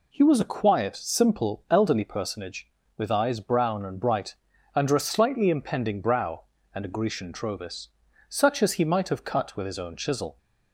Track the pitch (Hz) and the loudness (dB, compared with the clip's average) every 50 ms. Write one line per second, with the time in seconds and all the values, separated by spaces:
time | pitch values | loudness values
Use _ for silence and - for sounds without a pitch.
0 | _ _ _ - 285 311 302 226 190 - - - - 208 185 143 101 98 - - | _ _ _ 4 6 6 6 4 2 -2 -4 2 4 4 4 4 0 -2 -4 -8
1 | - - - - 233 233 - - 117 104 107 - _ _ 160 190 214 180 139 110 | -8 -6 2 2 4 2 4 0 -2 -2 -2 -6 _ _ 4 4 4 4 2 0
2 | 104 - - 104 92 - - 107 98 92 - - - _ _ _ _ _ _ - | 0 -2 -4 -6 -4 -4 -6 -8 -10 -10 -12 -14 -16 _ _ _ _ _ _ -6
3 | 110 104 113 104 110 127 123 110 - - 123 120 120 117 107 101 101 95 95 95 | -2 0 2 2 2 0 -2 -4 -2 0 0 2 2 0 -2 -4 -6 -8 -6 -2
4 | 120 123 113 104 95 - - _ _ _ _ _ _ _ _ 147 143 139 147 143 | 0 0 0 0 -2 -8 -16 _ _ _ _ _ _ _ _ 0 2 4 2 2
5 | - - - - 220 262 277 233 214 180 165 139 - - - 131 117 110 101 101 | 2 0 2 2 2 2 2 2 2 2 2 0 -2 -4 -4 -2 -2 -2 -4 -2
6 | 87 113 123 123 104 82 80 80 _ _ _ _ _ _ _ 98 101 92 92 107 | 0 0 0 2 0 -4 -6 -10 _ _ _ _ _ _ _ -8 -8 -6 -4 -4
7 | 110 110 - - 92 87 85 - - 110 104 87 90 85 - - - _ _ _ | -4 -4 -4 -6 -10 -10 -8 -6 -6 -6 -6 -6 -8 -10 -12 -14 -16 _ _ _
8 | _ _ _ _ _ _ - - - 285 277 - 220 185 - - 165 156 170 190 | _ _ _ _ _ _ -2 2 2 2 4 2 0 0 2 0 0 2 2 0
9 | 185 - 139 - _ - - 139 - - - - 95 95 90 95 90 85 82 - | 0 -2 -4 -4 _ -4 -2 -2 -4 -4 -8 -8 -6 -6 -6 -8 -8 -10 -10 -6
10 | - - 139 117 90 80 - _ _ _ _ _ _ _ | -4 -4 -4 -4 -4 -8 -10 _ _ _ _ _ _ _